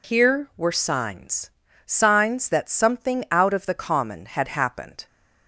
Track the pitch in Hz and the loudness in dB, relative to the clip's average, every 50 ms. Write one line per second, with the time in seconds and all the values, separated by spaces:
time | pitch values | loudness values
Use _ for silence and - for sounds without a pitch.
0 | - - 233 233 240 254 269 285 285 _ _ - 165 170 170 - - - 151 131 | -6 -2 2 4 4 4 4 2 -4 _ _ -2 -2 -2 0 -2 -2 -2 -2 -2
1 | 117 107 95 - - - - - - - _ _ _ _ _ _ _ - - - | -2 -4 -8 -10 -10 -8 -8 -8 -8 -12 _ _ _ _ _ _ _ -6 0 2
2 | 220 214 208 208 208 220 247 254 - - 175 151 - - - - 226 226 247 240 | 4 4 4 4 2 2 -2 -6 -4 -2 -2 -2 -2 -2 -2 2 2 2 2 0
3 | _ 262 254 254 - _ 170 175 185 196 196 185 - - 185 - - - 165 143 | _ -4 -4 -4 -4 _ 2 2 4 2 2 -2 -2 -4 -6 -6 -2 0 0 0
4 | 123 110 101 80 92 - - 147 135 - - 147 135 123 _ - 69 71 - - | 0 -2 -6 -12 -14 -8 -4 -4 -4 -2 -2 -2 -2 -2 _ -10 -14 -14 -16 -20
5 | - _ _ _ _ _ _ _ _ | -20 _ _ _ _ _ _ _ _